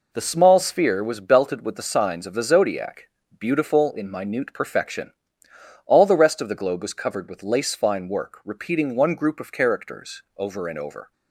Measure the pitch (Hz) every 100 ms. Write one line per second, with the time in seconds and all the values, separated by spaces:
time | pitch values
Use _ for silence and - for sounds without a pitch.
0 | _ - - 165 180 185 - - 147 95
1 | 110 110 92 131 139 123 110 107 - 139
2 | 101 85 92 101 120 170 156 69 - -
3 | _ _ _ _ 110 139 147 151 151 -
4 | 98 95 98 113 139 - 123 - - -
5 | - _ _ _ _ - - - - 143
6 | 196 175 156 - 113 104 95 90 98 -
7 | 127 101 90 90 101 123 143 - 107 98
8 | 90 98 - - - 104 - 165 143 120
9 | 156 156 151 151 120 - 123 101 - -
10 | - - _ - 101 98 85 76 73 53
11 | - _ _